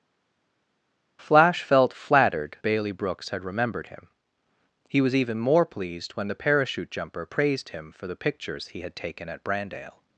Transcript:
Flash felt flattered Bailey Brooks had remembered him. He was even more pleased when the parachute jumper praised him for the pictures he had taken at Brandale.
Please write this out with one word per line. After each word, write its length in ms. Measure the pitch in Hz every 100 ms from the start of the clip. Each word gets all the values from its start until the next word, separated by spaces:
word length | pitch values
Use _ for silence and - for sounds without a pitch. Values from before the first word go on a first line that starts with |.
| _ _ _ _ _ _ _ _ _ _ _ _
Flash 420 | - 151 170 175
felt 300 | - 135 127
flattered 640 | - - 143 113 80 76 -
Bailey 300 | 107 110 104
Brooks 380 | 92 98 85 -
had 120 | 95
remembered 440 | 92 101 120 90 -
him. 200 | - _ _ _ _ _ _ _ _ _
He 140 | 139
was 140 | 131
even 240 | 135 120 110
more 260 | 120 160
pleased 480 | 165 - 92 87 -
when 160 | - 101
the 60 |
parachute 560 | 101 147 147 131 - 90
jumper 360 | - 82 87
praised 460 | 82 - 147 135 -
him 220 | 80 78 -
for 100 | 90
the 100 | 87
pictures 520 | 147 - - 71 -
he 120 | 92
had 140 | 87
taken 340 | - 87 - 85
at 140 | 80
Brandale. 600 | - 101 101 - - _ _